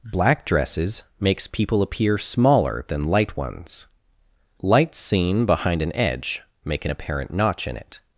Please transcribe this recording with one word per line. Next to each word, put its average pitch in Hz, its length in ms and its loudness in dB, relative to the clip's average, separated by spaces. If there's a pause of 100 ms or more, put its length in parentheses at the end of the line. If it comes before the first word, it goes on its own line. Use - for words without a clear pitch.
Black 101 420 0
dresses 80 580 0 (160)
makes 98 280 0
people 104 340 0
appear 104 360 0
smaller 104 720 2
than 73 160 -4
light 98 340 0
ones. 67 500 -6 (760)
Lights 120 360 4
seen 98 480 2
behind 85 360 2
an 78 140 -2
edge 67 460 -4 (240)
make 76 200 -4
an 73 60 -4
apparent 71 440 -6
notch 98 340 -2
in 62 100 -6
it. - 240 -16 (180)